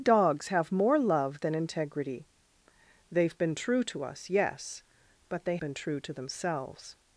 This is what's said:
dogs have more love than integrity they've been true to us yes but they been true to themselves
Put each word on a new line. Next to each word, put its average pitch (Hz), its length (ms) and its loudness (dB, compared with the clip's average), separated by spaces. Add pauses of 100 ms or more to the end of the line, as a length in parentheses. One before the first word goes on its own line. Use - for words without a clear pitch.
dogs 196 460 6
have 175 240 0
more 208 260 4
love 147 440 2
than 156 120 0
integrity 147 720 -4 (840)
they've 170 260 2
been 165 160 0
true 247 300 0
to 143 200 -6
us 131 280 -10
yes - 520 -2 (460)
but 175 160 -6
they 175 120 -2
been 147 160 -6
true 147 280 -4
to - 100 -12
themselves 139 880 -8 (180)